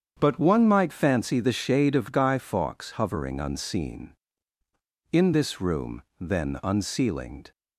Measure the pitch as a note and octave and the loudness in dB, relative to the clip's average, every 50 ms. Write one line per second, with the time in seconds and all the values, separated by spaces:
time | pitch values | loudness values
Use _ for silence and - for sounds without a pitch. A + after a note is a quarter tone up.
0 | _ _ _ _ - D3 - - C#3+ E3+ G#3 A#3 A#3 G#3+ G3+ G3 F#3 D3+ - - | _ _ _ _ 2 2 2 4 4 4 6 6 6 6 4 4 2 0 -2 0
1 | - C#3+ C3 A#2 G2+ - - B2 G#2 B2+ A2+ - - - B2+ C#3 C#3+ C#3+ C3+ C#3 | 2 2 2 2 0 0 -2 0 0 0 -2 -2 -2 0 2 2 2 2 2 0
2 | G#2+ - - C#3+ C3 C3 C3+ B2+ - - - F#2+ D#2 B1+ - _ - - - - | -2 -2 -2 0 2 2 0 -2 -4 -4 -2 -2 -2 -2 -6 _ -18 -14 -6 -4
3 | A2+ F#2 - D#2+ C#2 C2 C2+ C#2 C#2+ C#2+ C#2+ C#2 - - - F#2 D2+ B1+ A1+ - | -4 -2 -2 -4 -4 -4 -4 -4 -4 -4 -4 -6 -6 -6 -4 -4 -4 -4 -8 -12
4 | - - _ _ _ _ _ _ _ _ _ _ _ _ _ _ _ _ _ _ | -14 -16 _ _ _ _ _ _ _ _ _ _ _ _ _ _ _ _ _ _
5 | _ _ - E3 F#3 F#3 D#3 D#3 C#3 - - - F#2+ F2+ E2 C#2+ B1+ A#1 A#1 A#1 | _ _ 2 2 4 4 4 2 0 0 -4 -2 -2 0 0 0 -2 -6 -8 -12
6 | _ _ _ _ F#2 E2 G2 F2 D2 C#2 C#2 C#2 - F#2+ G2+ G#2 F#2 - - - | _ _ _ _ -6 -2 -2 -2 -2 -2 -4 -4 -2 0 0 0 -2 -2 -2 -2
7 | C3+ A2 E2 C2+ B1+ A#1 C2 C#2 - - _ _ _ _ _ | -2 -2 -2 -6 -8 -10 -14 -16 -18 -20 _ _ _ _ _